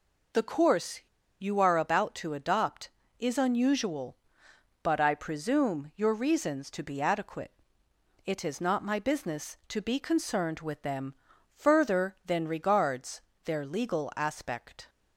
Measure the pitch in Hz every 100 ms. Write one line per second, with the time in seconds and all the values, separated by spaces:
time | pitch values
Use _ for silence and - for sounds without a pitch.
0 | _ _ _ 226 220 - 330 185 - -
1 | _ _ _ _ 196 202 190 165 156 170
2 | 208 - 170 143 135 202 190 - - _
3 | _ _ 240 240 262 240 254 269 208 147
4 | 127 - _ _ - - _ _ 170 151
5 | 147 147 - 156 170 294 254 160 151 -
6 | 214 214 269 320 165 139 139 - 151 139
7 | 151 208 - - - _ _ _ _ _
8 | _ _ - - 156 139 175 202 196 208
9 | 226 294 180 156 - - _ 220 208 269
10 | - 330 - 214 165 156 156 190 147 135
11 | 135 - _ _ _ _ 285 311 294 185
12 | 190 _ - 175 160 160 190 208 151 127
13 | - - _ _ - 156 139 185 240 165
14 | 143 - 151 - - 117 - - - _
15 | _